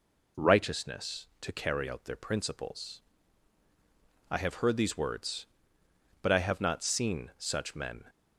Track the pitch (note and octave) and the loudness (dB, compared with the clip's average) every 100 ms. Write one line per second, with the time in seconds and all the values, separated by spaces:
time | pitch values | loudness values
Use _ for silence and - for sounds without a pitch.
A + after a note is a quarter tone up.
0 | _ _ _ - D#2+ G2+ - - - A#1 | _ _ _ 2 8 8 6 -6 -6 -8
1 | - - - _ - - - C#2+ C2+ B1 | -8 -10 -14 _ -10 -4 -2 0 -2 -6
2 | - B1+ - G#2+ - - - - - - | -8 -10 -2 -2 -2 -6 -10 -10 -12 -14
3 | _ _ _ _ _ _ _ _ _ _ | _ _ _ _ _ _ _ _ _ _
4 | _ _ _ F2 F2+ - A#2+ A#2 A2 - | _ _ _ -2 -2 2 2 4 0 0
5 | C#2 A1+ - - - _ _ _ _ _ | -4 -2 -6 -8 -12 _ _ _ _ _
6 | _ _ F#2+ F#2 F#2 F#2+ F#2 D#2 - - | _ _ 4 4 4 2 0 0 -2 0
7 | A#2 D#2+ B1 - - D2 - D2+ B1+ A#1 | 0 -2 -6 -10 -4 -4 -4 -8 -8 -8
8 | - _ _ | -18 _ _